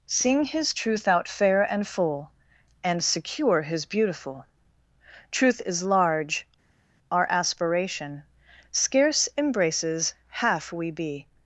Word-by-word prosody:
Sing 275 +4 +3
His 310 +2 -1
Truth 220 -2 -2
out 175 -2 +4
fair 195 -1 +3
and 205 0 -1
full, 155 -6 -3 0.5
And 175 -1 -1
secure 170 - +1
His 155 0 -5
beautiful. 180 -10 -3 0.8
Truth 255 -3 +2
is 180 -1 -3
large. 165 -6 +1 0.6
Our 180 +1 +3
aspiration 170 -4 -1 0.5
Scarce 290 - +4
embraces 165 - 0
half 215 -11 -1
we 165 -1 -5
be. 150 -3 -8
180 Hz, 110 wpm, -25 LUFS, 160-215 Hz, 0.8 s, out